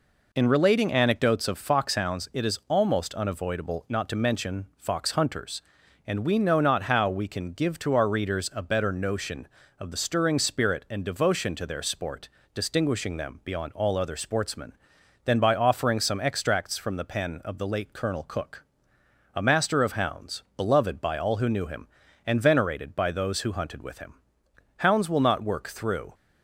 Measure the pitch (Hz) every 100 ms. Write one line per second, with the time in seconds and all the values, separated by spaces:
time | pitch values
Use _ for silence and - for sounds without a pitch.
0 | _ _ _ - 123 143 185 214 208 131
1 | 123 110 120 113 - 92 - 143 - -
2 | 90 90 - 139 113 101 _ 165 208 104
3 | - - 104 87 90 87 82 82 _ 113
4 | 101 107 120 113 95 98 98 _ - 85
5 | - - 156 - - - _ _ _ _
6 | - 104 127 214 190 160 147 123 - 120
7 | 101 95 101 101 90 87 165 160 147 127
8 | 110 107 101 98 - 113 87 110 104 92
9 | 98 98 - 76 - _ - _ 90 85
10 | - 170 165 147 - - 110 85 - 104
11 | 95 90 165 180 104 78 80 73 - -
12 | 82 69 - _ _ - 98 165 151 113
13 | 101 80 71 64 - 90 78 - 104 92
14 | 87 76 - 113 104 - 65 - _ _
15 | _ _ - 117 110 110 120 123 127 110
16 | - 98 135 - - 98 - - 110 92
17 | 85 107 90 82 - 92 98 107 101 -
18 | 110 87 - - - - _ _ _ _
19 | _ _ _ - 107 156 - 151 117 113
20 | 90 - - - _ - 98 143 101 73
21 | 82 78 92 110 120 107 82 65 - _
22 | _ _ - 117 131 151 92 71 71 -
23 | 90 87 95 98 113 95 80 67 64 -
24 | - - _ _ _ _ _ - 175 214
25 | 170 160 127 110 104 85 - - 113 87
26 | 50 - _ _